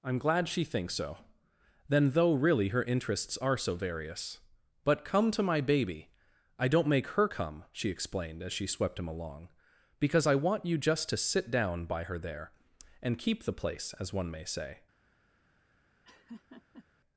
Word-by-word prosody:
"I'm 130 -1 -1
glad 160 +6 +2
she 175 -1 0
thinks 90 - -3
so - - -5 0.7
then 145 -1 +5
though 170 +3 +5
really 145 -8 +4
her 125 +4 +1
interests 120 -4 -1
are 130 0 +2
so 95 - -1
various. 85 -3 -6 0.5
But 145 +1 +4
come 205 +3 +3
to 215 0 +1
my 170 -5 +2
baby. 125 - +1 0.5
I 130 - +2
don't 165 +2 +5
make 140 -4 +4
HER 210 +1 +3
come," 80 - -6
she - - -3
explained 85 -3 -5
as 90 - -5
she 100 - -3
swept 90 +1 -1
him 90 - -5
along, 80 0 -10 0.5
"because 150 +2 +4
I 140 - +7
want 180 +7 +1
you 170 -1 +2
just 155 +2 +1
to - - 0
sit 195 - +1
down 90 -10 0
by 85 - -3
her 90 0 -6
there 80 -2 -9 0.5
and 120 -2 -1
keep 225 -2 -1
the - - -2
place, - - -5
as 95 +2 -7
one 95 -3 -3
may 80 -1 -11
say - - -6
125 Hz, 170 wpm, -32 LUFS, -, 0.7 s, I